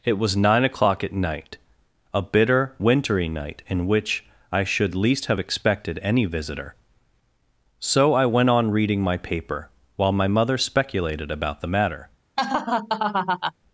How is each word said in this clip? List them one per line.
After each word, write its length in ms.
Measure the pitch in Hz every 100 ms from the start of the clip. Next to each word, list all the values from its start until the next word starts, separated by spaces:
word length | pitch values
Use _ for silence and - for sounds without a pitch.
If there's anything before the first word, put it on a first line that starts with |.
It 140 | - 101
was 180 | 107
nine 280 | 98 104 113
o'clock 400 | 127 - 107 95
at 100 | 98
night, 440 | 95 87 76 - - _ _ _ _ _
a 120 | 101
bitter 500 | 95 107 113 127 135 -
wintry 500 | 110 135 139 98 82
night, 320 | 80 73 - -
in 180 | 90
which 400 | 90 107 104 - _ _ _
I 120 | 95
should 320 | 98 - 101
least 320 | 90 110 135 -
have 120 | 98
expected 600 | - - 110 101 - 82
any 220 | 98 123
visitor. 520 | 98 80 76 71 69 - _ _ _ _ _ _ _ _ _ _
So 320 | - 139 143
I 120 | 131 131
went 240 | 120 127
on 220 | 120 113
reading 300 | 107 104 101
my 160 | 95 90
paper, 520 | - 82 - 73 - _ _ -
while 160 | 98
my 140 | 98 98
mother 300 | 107 117 127
speculated 720 | - 139 135 98 82 78 76
about 300 | 78 76 73
the 80 | 85
matter. 420 | 98 98 76 - _ _ - 254 269 - 226 214 214 208 202 185 202 160 _ _